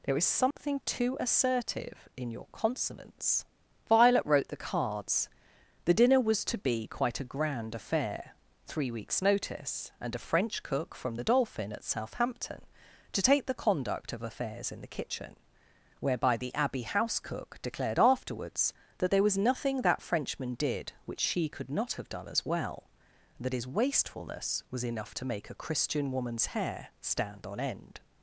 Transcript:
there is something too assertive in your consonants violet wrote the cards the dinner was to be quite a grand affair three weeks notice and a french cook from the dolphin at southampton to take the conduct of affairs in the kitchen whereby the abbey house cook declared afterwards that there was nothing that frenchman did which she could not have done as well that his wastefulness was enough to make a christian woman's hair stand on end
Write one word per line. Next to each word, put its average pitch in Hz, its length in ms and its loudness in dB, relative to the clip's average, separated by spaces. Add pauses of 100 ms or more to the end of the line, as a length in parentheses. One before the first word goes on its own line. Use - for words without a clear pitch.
there 135 140 2
is 170 80 2
something - 600 0
too 247 340 0
assertive - 960 -2
in 123 140 -4
your - 200 -8
consonants - 960 -2 (420)
violet 240 380 8
wrote 147 220 4
the - 100 -8
cards 107 720 -2 (560)
the 175 80 6
dinner 247 260 8
was 220 260 2
to - 120 -2
be 120 300 0
quite - 320 -2
a 147 40 -4
grand 131 520 -2
affair 117 600 -2 (280)
three 139 260 -2
weeks - 320 -4
notice - 760 0
and 120 160 -4
a 120 40 -4
french - 440 0
cook - 320 -4
from 117 220 -4
the 120 80 -4
dolphin 214 500 2
at - 100 -8
southampton - 840 -4 (460)
to 196 100 0
take 277 240 6
the 262 80 -2
conduct 135 600 0
of 117 100 -6
affairs 110 480 -6
in 107 100 -10
the - 60 -12
kitchen - 480 -6 (640)
whereby 127 380 2
the 127 180 -4
abbey 139 280 0
house 220 360 0
cook - 420 -8
declared 120 380 -2
afterwards 190 720 2 (280)
that 180 120 2
there 196 120 6
was 202 140 4
nothing 262 440 2
that 185 200 2
frenchman 135 520 -2
did 120 400 -2 (120)
which - 140 -6
she 165 300 0
could 127 200 -8
not 190 240 -2
have - 140 -6
done - 200 -8
as - 180 -4
well 143 440 -4 (500)
that 123 140 -2
his 123 140 -2
wastefulness - 1040 -2
was 123 120 -4
enough 117 320 -4
to - 100 -6
make 113 240 -4
a - 60 -10
christian - 560 -2
woman's 123 360 -2
hair 127 420 -4 (120)
stand 104 440 -4
on 101 140 -6
end 123 400 -6 (240)